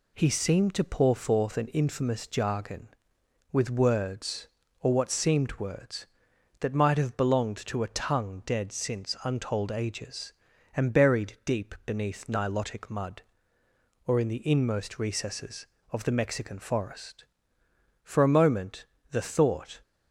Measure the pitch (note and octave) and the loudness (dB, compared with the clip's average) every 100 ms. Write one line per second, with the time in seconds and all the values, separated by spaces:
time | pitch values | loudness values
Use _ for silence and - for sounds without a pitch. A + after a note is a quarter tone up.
0 | _ - D3+ - - E3+ G3 - D#3+ - | _ 0 0 2 2 2 2 0 -4 2
1 | C3 A#2+ - A2 G#2+ - A2+ D3+ D3 - | 4 4 2 2 2 -2 -2 0 0 0
2 | B2+ A2+ - - G#2 G2+ G2+ F#2 A2+ _ | -4 -4 -4 -2 0 -2 -6 -12 -14 _
3 | _ _ _ _ _ C3+ A#2+ B2 B2+ A2+ | _ _ _ _ _ 0 0 4 4 4
4 | F#2+ G2 - - - _ _ _ B2+ B2+ | -2 -6 -10 -10 -14 _ _ _ 2 2
5 | B2 - E3 D3+ C3 - G2 F2 - - | 0 0 2 2 2 -4 -8 -8 -12 -14
6 | - _ _ _ _ _ C3+ C#3+ D3 D3 | -14 _ _ _ _ _ -2 2 4 4
7 | C3+ - B2+ C3 A2+ G#2 - B2+ G#2+ - | 0 2 4 4 2 -4 -6 -4 -2 -4
8 | - C#3+ G2+ F#2+ - A#2 G2+ - - G#2+ | -2 -2 -2 -10 -4 -2 -2 -6 -6 -8
9 | F#2+ - C3 B2 - G#2+ G#2+ A2+ A#2 - | -6 -6 -4 -4 -2 -2 0 -2 -4 -6
10 | - - - _ _ _ _ - C3 B2 | -12 -12 -14 _ _ _ _ 0 4 6
11 | C#3 A#2+ G#2 - - A#2 G2+ - - G#2+ | 6 6 0 -6 -2 -2 -2 -10 -6 -4
12 | G#2 - - A2 G2+ G#2 G#2 G#2+ - G#2+ | -4 -6 -4 -2 0 -2 -4 -10 -8 -8
13 | F#2 F#2+ _ _ _ _ _ _ _ _ | -8 -12 _ _ _ _ _ _ _ _
14 | - B2 A2+ A#2 D3+ D3 B2 G#2 - - | 0 2 2 -2 2 4 4 0 -4 -4
15 | A2 - G#2 - - - - _ _ A#2 | -4 -2 -6 -8 -12 -16 -18 _ _ -4
16 | C3 A#2+ A2 - A2+ G2 - A2+ F#2 - | -2 0 -2 -6 -10 -12 -2 -2 -2 -12
17 | - - _ _ _ _ _ _ _ _ | -18 -20 _ _ _ _ _ _ _ _
18 | - - C#3 D3 D#3+ A2 F#2+ - - _ | -2 2 6 6 6 4 -4 -14 -20 _
19 | _ B2 - - C#3+ D#2+ - - _ _ | _ -6 -2 2 2 2 -8 -20 _ _
20 | _ | _